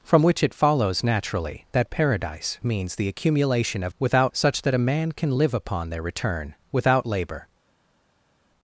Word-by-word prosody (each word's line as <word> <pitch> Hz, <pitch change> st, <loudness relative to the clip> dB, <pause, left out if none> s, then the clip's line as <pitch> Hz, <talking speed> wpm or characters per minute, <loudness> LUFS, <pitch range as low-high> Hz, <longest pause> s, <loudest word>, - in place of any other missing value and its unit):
From 165 Hz, -2 st, +6 dB
which 170 Hz, +2 st, +4 dB
it -, -, +2 dB
follows 125 Hz, -12 st, +2 dB
naturally 105 Hz, -9 st, -2 dB
that 125 Hz, -2 st, +1 dB
Paradise 105 Hz, -, -1 dB
Means 100 Hz, -7 st, -3 dB
the 105 Hz, -3 st, -2 dB
accumulation 125 Hz, -, 0 dB
of 90 Hz, -, -5 dB
without 130 Hz, 0 st, +3 dB
such 145 Hz, -2 st, +1 dB
that 140 Hz, -3 st, +1 dB
a -, -, +2 dB
man 150 Hz, +6 st, 0 dB
can 145 Hz, -4 st, -2 dB
live 155 Hz, -1 st, +2 dB
upon 95 Hz, -7 st, -4 dB
their 80 Hz, 0 st, -6 dB
return 80 Hz, -3 st, -5 dB, 0.2 s
without 130 Hz, 0 st, +3 dB
labor. 90 Hz, -9 st, -5 dB
120 Hz, 160 wpm, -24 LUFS, 90-140 Hz, 0.2 s, From